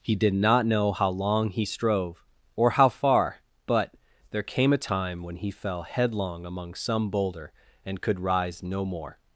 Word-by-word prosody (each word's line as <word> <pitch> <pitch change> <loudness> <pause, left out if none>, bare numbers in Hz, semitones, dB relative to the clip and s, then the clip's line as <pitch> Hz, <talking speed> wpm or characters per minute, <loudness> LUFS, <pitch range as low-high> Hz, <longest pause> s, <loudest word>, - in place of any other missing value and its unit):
He 110 - 0
did 105 0 +3
not 110 +5 +5
know 105 -2 +3
how 95 -1 +1
long 105 +4 0
he 105 +3 -2
strove 95 -5 -1 0.3
or 120 +1 +4
how 135 +2 +7
far, 135 +3 +2 0.2
but - - +1 0.4
there 105 -1 -2
came 130 +6 +3
a - - +4
time 95 -6 -3
when 85 0 -9
he 100 +3 -5
fell 95 -3 -6
headlong 95 -5 -2
among 90 0 -9
some 110 +1 -1
boulder 95 -6 -3 0.3
and 95 -1 -7
could 105 -4 -1
rise 90 -1 -1
no 95 +2 -3
more. 85 -5 -7
100 Hz, 180 wpm, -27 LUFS, 90-110 Hz, 0.4 s, how